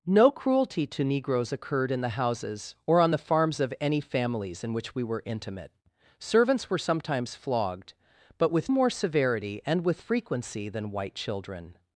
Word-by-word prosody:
No 215 +8 +9
cruelty 260 - +1
to 145 - -3
negroes 135 -3 0
occurred 135 -1 -2
in 130 -1 -1
the 125 -1 -3
houses 120 -4 -3
or 165 +2 +7
on 165 -1 +6
the 155 - +2
farms 160 0 +2
of 135 -2 0
any 150 0 +2
families 120 - -3
in 115 - -4
which 115 0 -5
we 125 - -1
were 115 -1 -4
intimate. 105 -4 -8 0.5
Servants 240 +1 +3
were 185 - +1
sometimes 150 -7 -2
flogged, 105 -9 -3 0.5
but 165 - +4
with 165 +9 +1
more 260 -2 +5
severity 125 - 0
and 170 +3 +1
with 175 0 +1
frequency 125 - -4
than 105 -1 -6
white 100 -1 -6
children. 90 -3 -8
130 Hz, 170 wpm, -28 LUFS, 110-165 Hz, 0.5 s, No